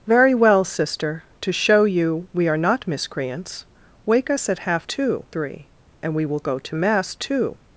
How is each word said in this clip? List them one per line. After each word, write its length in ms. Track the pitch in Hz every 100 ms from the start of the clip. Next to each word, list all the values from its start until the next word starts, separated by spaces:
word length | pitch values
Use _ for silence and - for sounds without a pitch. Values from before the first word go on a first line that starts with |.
| -
Very 260 | 240 262
well, 300 | 247 226 196
Sister, 600 | 185 - 151 - 156 160 - _
to 100 | -
show 320 | 175 - 208
you 440 | 208 180 165 160 180
we 140 | 175 165
are 80 | 156
not 300 | 170 254 -
miscreants, 760 | 143 - - 131 131 185 - - _ _ _
wake 260 | - 233 262
us 180 | 277 -
at 120 | 185
half 280 | - 165
too 420 | - - 269 151 -
three, 380 | 165 143 - 143 _ _ _
and 120 | 160
we 100 | 156
will 140 | 156 147
go 200 | 147 131
to 160 | -
Mass 400 | 160 190 214 -
too." 420 | - - 277 160 - _